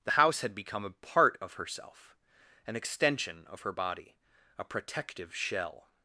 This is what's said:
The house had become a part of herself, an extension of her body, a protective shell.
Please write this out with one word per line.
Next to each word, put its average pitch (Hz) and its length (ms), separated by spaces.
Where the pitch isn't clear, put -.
The 104 80
house 151 320
had 107 140
become 104 300
a 95 80
part - 500
of 92 120
herself, - 640
an 113 80
extension 117 720
of - 140
her 98 100
body, 90 460
a 101 60
protective - 720
shell. 87 520